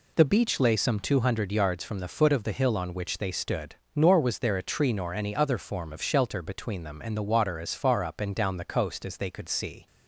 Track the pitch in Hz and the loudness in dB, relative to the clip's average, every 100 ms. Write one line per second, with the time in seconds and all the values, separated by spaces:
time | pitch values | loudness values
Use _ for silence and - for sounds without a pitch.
0 | _ - 143 208 233 - 123 110 - 107 | _ 4 6 6 2 4 4 4 2 0
1 | - 139 123 113 98 104 98 90 - 101 | 2 2 2 0 0 2 2 0 -6 -6
2 | 90 - 156 139 107 98 131 104 90 90 | -6 2 4 4 -2 0 2 2 -2 -4
3 | 90 - 95 - - 87 73 - _ - | -6 -4 -4 -4 -4 -4 -4 -16 _ 4
4 | 160 190 127 - 117 95 - - 143 104 | 6 6 4 0 0 -2 -2 0 0 0
5 | 87 92 104 104 143 120 - 95 80 76 | -2 -2 -4 -2 0 -2 -4 -6 -6 -6
6 | - 139 123 98 82 - - 95 80 76 | 0 0 0 -2 -6 -8 -6 -6 -6 -8
7 | 113 107 104 113 101 82 87 - 135 113 | -4 -4 2 2 2 -2 -6 -2 0 2
8 | 87 - 101 101 101 90 87 127 95 - | 0 -4 -4 0 0 -2 -2 -2 -2 -4
9 | 95 - 95 - 87 - 85 82 - _ | -10 -6 -6 -6 -6 -6 -6 -10 -20 _